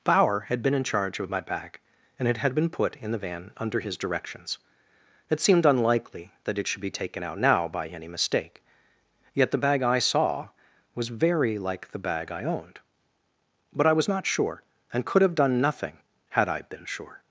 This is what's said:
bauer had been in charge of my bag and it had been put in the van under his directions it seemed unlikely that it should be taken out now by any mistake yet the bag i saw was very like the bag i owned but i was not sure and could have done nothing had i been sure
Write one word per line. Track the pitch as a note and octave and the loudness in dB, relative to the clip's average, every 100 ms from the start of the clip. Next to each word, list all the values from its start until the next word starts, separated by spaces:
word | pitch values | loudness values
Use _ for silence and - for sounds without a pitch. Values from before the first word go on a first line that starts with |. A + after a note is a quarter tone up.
bauer | - F3 D3 G2+ - | 4 4 4 2 -2
had | B2 | 0
been | C3 | 0
in | C#3 | 0
charge | B2+ G#2+ G2 - | 0 0 -2 -4
of | F#2 | -4
my | F#2+ | -4
bag | F2 E2+ E2 - _ _ _ - | -4 -8 -8 -18 _ _ _ -2
and | B2 | 0
it | A2+ | 2
had | C#3 | 0
been | C3 E3 | 0 0
put | - G2+ | 0 -2
in | - A2+ | -2 -6
the | A2+ | -4
van | F#2 F2 F#2+ - | -4 -8 -12 -6
under | A2+ A2+ | -4 -2
his | G#2 F2+ | -4 -4
directions | F#2+ E2+ - - F2 - _ _ _ _ _ _ _ | -2 -4 -4 -14 -10 -12 _ _ _ _ _ _ _
it | D#3+ | 0
seemed | - F3 | 4 6
unlikely | D#3+ C3 A2+ A#2 - F2+ F2 _ | 6 4 4 2 0 -16 -16 _
that | - G2+ | -4 -4
it | F#2+ | -4
should | - | -4
be | G2 | -6
taken | - F#2 - | -6 -8 -6
out | F2 E2+ | -8 0
now | C3 G#2 E2+ | 4 4 2
by | F2 D#2+ | -4 -6
any | E2+ E2 | -10 -10
mistake | F2 - B2 D#2+ - _ _ _ _ _ _ _ | -6 0 0 -2 -20 _ _ _ _ _ _ _
yet | C#3 C3 | 0 0
the | C#3+ | 2
bag | C#3 C#3+ | 0 2
i | B2 B2+ | 2 2
saw | - D3 B2 D2 G#2 _ _ _ _ | 2 2 0 -2 -8 _ _ _ _
was | - A#2 | -8 -8
very | A2+ E3+ E3+ A#2+ G#2 | 0 0 2 0 0
like | F#2 F#2 - | -2 -4 -8
the | - | -8
bag | F#2 D#2+ E2 | -4 -4 -4
i | F2 | -6
owned | C3 E3 D#2 - _ _ _ _ _ _ _ _ _ | -4 -4 -8 -20 _ _ _ _ _ _ _ _ _
but | - D#3+ | 2 4
i | |
was | D#3+ D3+ | 4 2
not | F#3+ | 0
sure | - - F#2+ E2 _ _ _ | -2 0 -2 -4 _ _ _
and | A#2+ | -4
could | A#2+ F#3+ | 2 4
have | F#3+ | 4
done | D#3 C3+ B2 | 4 4 4
nothing | C#3+ - D#2+ - _ _ _ | 0 -2 -10 -10 _ _ _
had | - G#2 | 0 2
i | D2+ | -2
been | - D#2+ | -6 -14
sure | E2+ - D#2 - _ | -10 -10 -12 -16 _